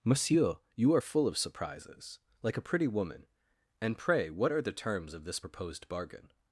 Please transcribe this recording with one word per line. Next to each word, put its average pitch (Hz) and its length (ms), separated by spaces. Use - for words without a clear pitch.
Monsieur, 135 520
you 127 180
are 151 80
full 151 280
of 92 100
surprises... - 840
like 113 160
a 117 40
pretty 170 260
woman.... 101 400
And 113 180
pray 131 320
what 101 220
are 151 100
the 107 100
terms 87 420
of 78 100
this 85 160
proposed - 500
bargain?" - 460